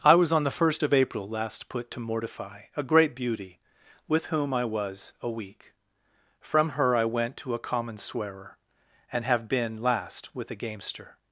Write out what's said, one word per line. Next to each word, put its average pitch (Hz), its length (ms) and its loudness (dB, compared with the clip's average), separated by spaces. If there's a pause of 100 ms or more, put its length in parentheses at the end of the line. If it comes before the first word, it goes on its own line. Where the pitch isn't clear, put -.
I 151 120 10
was 170 180 4
on 151 100 4
the 143 80 0
first 160 320 2
of 139 120 4
April 127 340 2
last 110 400 -4
put 120 240 -6
to - 80 -8
mortify 113 600 -6 (180)
a 147 60 -2
great 156 300 4
beauty, 113 460 -4 (480)
with 160 200 2
whom 143 260 0
I 123 100 0
was 104 480 -4 (100)
a 120 80 -4
week; 107 440 -10 (680)
from 156 300 2
her 127 260 2
I 113 80 4
went 117 340 0
to 120 180 -4
a 117 40 -6
common 117 380 -4
swearer, 98 600 -6 (540)
and 120 140 -2
have 117 220 2
been 113 340 -2
last 113 540 -2
with 127 160 -6
a 110 40 -6
gamester. 107 600 -10 (140)